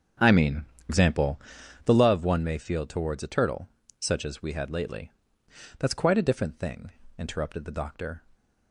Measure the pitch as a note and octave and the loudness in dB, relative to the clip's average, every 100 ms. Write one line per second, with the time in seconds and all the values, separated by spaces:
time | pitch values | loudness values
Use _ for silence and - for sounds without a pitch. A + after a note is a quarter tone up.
0 | _ _ A#2 F#2+ D2 D2 - - - E2 | _ _ 6 6 4 -2 -10 -18 -2 4
1 | F2 D#2 C#2+ C#2+ - - - - - A#2 | 4 4 -2 -2 -14 -20 -20 -6 2 6
2 | A#2+ F#2+ F2 F2 E2 D#2 - E2+ D2+ F2+ | 6 4 0 0 0 -4 -4 -6 -4 -6
3 | D#2+ D2 - - G#2 A#1+ - _ _ _ | -6 -6 -6 -2 -2 -4 -12 _ _ _
4 | - D#2 D2 C#2 D#2 D2 C#2 E2 - G#1 | -4 -4 -4 -8 -8 -6 -6 -6 -6 -8
5 | - _ _ _ _ - - - C3+ - | -14 _ _ _ _ -20 -20 -6 -6 -2
6 | E3 G3+ F3+ - E2 - E2+ A#1+ - _ | 0 2 0 -2 -6 -6 -10 -10 -18 _
7 | - - E2 - D2+ E2+ D#2 D#2 D2 - | -20 -12 -8 -6 -6 -8 -10 -10 -10 -10
8 | E2 E2 _ _ _ _ _ | -12 -12 _ _ _ _ _